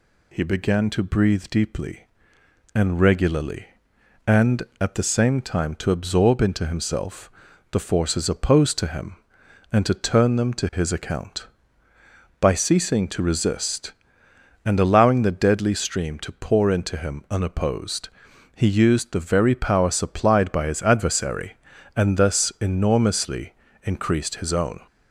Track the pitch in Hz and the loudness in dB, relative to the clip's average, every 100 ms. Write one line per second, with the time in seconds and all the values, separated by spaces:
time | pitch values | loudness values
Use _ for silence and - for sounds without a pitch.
0 | _ _ _ - 85 95 101 104 107 - | _ _ _ -6 -2 -2 0 0 0 -2
1 | 92 104 104 101 - 110 107 - 78 - | -2 2 2 2 0 -2 -2 -4 -10 -12
2 | _ _ _ _ _ _ _ 110 95 87 | _ _ _ _ _ _ _ 0 0 4
3 | 95 92 90 80 76 - - _ _ _ | 4 6 2 0 -6 -10 -14 _ _ _
4 | _ _ - 110 117 123 - _ 98 - | _ _ 2 4 4 0 -6 _ -4 -2
5 | - - 120 131 - 87 78 78 - 87 | -2 0 2 0 -2 -4 -4 -2 -2 -2
6 | 90 92 107 123 104 - 82 82 - 71 | 0 4 4 4 0 -2 -6 -6 -4 -6
7 | 95 - - - - _ _ 104 - 87 | -6 -12 -20 -20 -20 _ _ -6 0 0
8 | 80 90 80 80 - 147 147 - 80 76 | 0 -2 -4 -4 2 4 4 -2 -6 -6
9 | - - _ _ _ - _ 110 95 92 | -12 -16 _ _ _ -20 _ -2 0 -2
10 | - 113 123 120 123 123 90 - 85 87 | 2 2 2 0 -2 -4 -4 -2 -4 -4
11 | - 76 - - - _ _ _ _ _ | -6 -8 -8 -14 -18 _ _ _ _ _
12 | _ - _ _ 98 90 - 175 - 117 | _ -20 _ _ 2 2 2 2 2 -2
13 | 92 - 87 82 92 50 - - - _ | -2 -2 -2 0 -2 -4 -8 -8 -12 _
14 | _ _ _ _ _ _ 113 98 92 104 | _ _ _ _ _ _ -2 2 4 6
15 | 120 127 104 90 101 104 104 98 - 95 | 6 4 0 2 2 2 0 -2 -6 -6
16 | 80 73 - - - 110 101 92 - 80 | -6 -8 -14 -14 0 2 2 0 -4 -8
17 | 80 71 _ 95 87 - 76 55 - - | -8 -10 _ -4 -4 -2 -4 -4 -10 -12
18 | - _ - - _ - 110 101 113 117 | -12 _ -20 -20 _ -2 0 4 4 2
19 | - 92 85 95 117 123 - 98 90 - | -2 -8 0 2 2 0 0 0 0 -2
20 | - - 107 107 92 85 76 76 107 117 | -6 -2 2 2 2 -2 -4 -2 0 2
21 | 90 - 69 50 - - _ - - - | 0 -4 -6 -8 -10 -18 _ -20 -8 0
22 | 101 95 101 - - - 98 92 104 117 | 0 4 2 2 -4 -4 -2 0 2 4
23 | 110 90 - 64 - _ _ _ - 87 | 2 0 -6 -8 -10 _ _ _ -6 -6
24 | - 82 - - 82 85 76 - - _ | -2 -2 -4 -10 -4 -4 -4 -8 -20 _
25 | _ | _